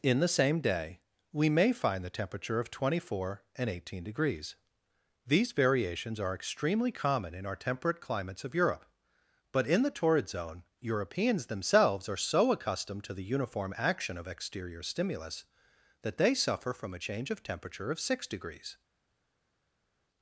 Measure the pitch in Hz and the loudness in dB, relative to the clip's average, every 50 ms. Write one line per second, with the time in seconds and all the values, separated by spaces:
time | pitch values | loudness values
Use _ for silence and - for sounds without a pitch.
0 | - 135 123 135 165 170 - - 135 139 156 165 131 117 92 85 78 80 90 - | 4 4 4 4 4 2 4 2 4 4 2 2 2 0 0 0 -2 -6 -10 -14
1 | _ _ _ _ _ _ - 147 156 156 151 160 190 247 240 - - 113 95 95 | _ _ _ _ _ _ 0 2 2 4 6 6 4 4 2 8 8 8 8 8
2 | 90 90 - - 104 - - 98 - - 113 113 120 - - - 131 135 160 175 | -2 -4 -4 -4 -4 -4 -4 -8 -2 0 0 0 0 -2 -4 0 0 2 2 0
3 | - - 113 95 92 92 101 - _ _ _ - 127 117 110 87 - - - 92 | -2 -2 -2 -2 -2 -2 -4 -6 _ _ _ -2 -2 -2 -2 -4 -8 -10 -10 -8
4 | 87 104 107 135 156 147 98 78 78 - - _ _ _ _ _ _ _ _ _ | -8 -6 -2 0 0 0 0 -2 -8 -12 -14 _ _ _ _ _ _ _ _ _
5 | _ _ _ _ _ 123 143 190 240 - - - 135 127 135 127 107 87 85 - | _ _ _ _ _ 4 4 4 4 2 2 4 4 4 4 4 2 0 -2 -6
6 | - 113 113 104 101 92 95 90 - - - - - 151 202 220 240 247 - - | -6 -6 -4 -2 -2 -2 -4 -4 -6 -8 -6 -2 0 0 2 2 0 -2 -2 0
7 | - 143 139 123 95 82 85 92 98 98 98 - - 127 127 127 - 170 170 - | 0 0 0 0 -2 -4 -8 -8 -6 -6 -6 -4 -4 -4 -4 0 -2 -2 -2 -2
8 | - - 120 104 92 92 95 - - 131 139 170 180 139 80 - - _ _ _ | -4 -4 -4 -4 -2 -6 -8 -10 -10 -4 0 2 2 2 0 -2 -8 _ _ _
9 | _ _ _ _ _ _ _ _ _ _ - 131 120 117 165 214 269 285 285 - | _ _ _ _ _ _ _ _ _ _ 0 0 2 4 4 4 4 2 0 2
10 | 170 160 160 147 104 - - 92 85 82 80 90 - _ _ _ - 113 113 104 | 2 4 4 4 2 0 -6 -6 -6 -6 -10 -12 -16 _ _ _ -4 -2 -2 -2
11 | 98 - - - 208 254 233 165 117 - 110 98 92 - - 214 208 123 98 98 | -2 -4 -2 0 0 2 0 0 -2 -4 -6 -4 0 4 6 6 6 6 2 -2
12 | - - 98 - - - - 165 220 262 214 - - 110 95 - - - 98 101 | -4 -6 -4 -4 -2 0 2 4 4 4 2 0 -2 -4 -4 -4 -6 -8 -8 -10
13 | - - 101 95 92 98 123 139 131 - - 110 98 95 98 - 117 156 185 - | -8 -8 -8 -8 -4 -4 -2 -2 -2 -2 -4 -6 -4 -4 -4 -2 -2 -2 -2 -2
14 | - - 90 87 85 92 90 - - - - 101 90 90 85 85 82 - - - | -6 -8 -8 -8 -8 -10 -10 -10 -10 -10 -8 -8 -8 -8 -10 -10 -10 -8 -4 -4
15 | 101 98 - 80 80 80 - - - _ _ _ _ _ _ _ _ _ _ _ | -4 -2 -4 -6 -8 -10 -12 -12 -14 _ _ _ _ _ _ _ _ _ _ _
16 | - 113 101 - 165 233 269 - - - 107 - - 123 123 - - 101 92 87 | -6 -6 0 2 2 2 4 2 0 0 0 -2 -4 -6 -6 -6 -8 -10 -8 -8
17 | - - 101 107 131 - 220 - _ - 95 85 - 95 - - 95 117 156 - | -8 -6 -6 -6 -4 -6 -8 -8 _ -8 -8 -8 -8 -14 -12 -8 -6 -6 -6 -6
18 | - - 262 254 - - - 92 - 85 - - - - - _ _ _ _ _ | -2 -4 -4 -4 -4 -8 -8 -8 -8 -12 -12 -12 -16 -16 -18 _ _ _ _ _
19 | _ _ _ _ _ _ _ _ _ _ _ _ _ _ _ _ _ _ _ _ | _ _ _ _ _ _ _ _ _ _ _ _ _ _ _ _ _ _ _ _
20 | _ _ _ _ | _ _ _ _